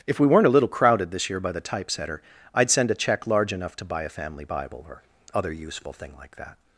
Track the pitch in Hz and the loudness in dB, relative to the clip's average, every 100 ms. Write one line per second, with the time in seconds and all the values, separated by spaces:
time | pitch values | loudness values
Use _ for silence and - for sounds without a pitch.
0 | - 143 143 180 175 135 120 - 123 113 | -4 2 6 8 8 6 4 4 4 4
1 | 87 90 - 95 92 85 - 107 92 - | 0 -4 -4 -4 -4 -6 -8 -8 -6 -6
2 | 80 76 - - - - 127 - 120 107 | -6 -10 -14 -20 -4 0 2 2 2 0
3 | - 104 113 107 101 95 87 - 90 82 | 0 -2 0 0 0 -4 -8 -10 -8 -6
4 | 78 - 78 73 73 78 67 64 71 - | -6 -8 -10 -10 -8 -8 -8 -14 -16 -20
5 | _ _ - 104 90 80 78 - 71 - | _ _ -6 -4 -4 -8 -10 -12 -14 -14
6 | 71 69 69 - 76 - _ | -16 -16 -20 -16 -18 -18 _